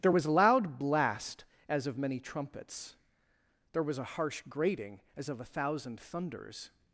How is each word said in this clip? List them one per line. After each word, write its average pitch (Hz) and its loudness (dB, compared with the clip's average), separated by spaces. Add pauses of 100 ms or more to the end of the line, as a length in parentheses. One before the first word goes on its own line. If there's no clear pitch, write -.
There 185 6
was 170 6
a 156 2
loud 190 6
blast 139 0 (240)
as 143 0
of 127 -4
many 135 -2
trumpets! - -10 (760)
There 165 0
was 147 0
a 131 -4
harsh 151 -4
grating 135 -2 (140)
as 143 -6
of 127 -6
a 123 -10
thousand 139 -4
thunders! 139 -8 (240)